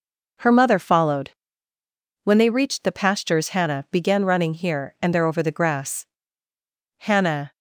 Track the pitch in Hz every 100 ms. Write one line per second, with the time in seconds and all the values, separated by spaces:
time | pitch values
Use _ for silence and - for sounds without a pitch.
0 | _ _ _ _ 240 240 254 190 - 170
1 | 160 143 135 _ _ _ _ _ _ _
2 | _ _ - 214 226 240 277 - 185 -
3 | 196 202 - 165 - 190 165 139 - 180
4 | 165 202 190 180 165 160 180 147 135 _
5 | 175 170 160 160 160 156 170 143 135 -
6 | - _ _ _ _ _ _ _ _ _
7 | - 202 185 147 143 _